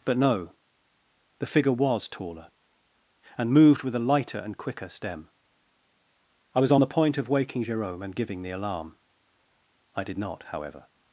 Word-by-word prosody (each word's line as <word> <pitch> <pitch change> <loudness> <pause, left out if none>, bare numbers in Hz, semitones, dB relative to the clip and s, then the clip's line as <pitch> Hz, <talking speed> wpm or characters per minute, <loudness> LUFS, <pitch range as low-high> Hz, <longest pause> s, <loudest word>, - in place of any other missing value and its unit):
But 125 -1 0
no, 125 -10 +2 0.9
the - - -4
figure 145 -3 +3
was 125 -3 +1
taller 85 -3 -11 0.9
and 120 -1 -1
moved 150 0 +9
with 130 -2 -4
a - - 0
lighter 125 -2 +1
and 105 -1 -9
quicker - - -9
stem. 80 +1 -10 1.2
"I - - +3
was 135 +2 +4
on 140 -1 +8
the 135 - +6
point 150 0 +2
of 135 -3 -3
waking 135 -4 0
Jérôme 105 -5 -5
and 95 -1 -10
giving 100 -6 -5
the 90 - -8
alarm. 95 -4 -7 1.0
I - - -3
did - - -9
not, - - -7
however. 75 -1 -10
120 Hz, 160 wpm, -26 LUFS, 95-135 Hz, 1.2 s, moved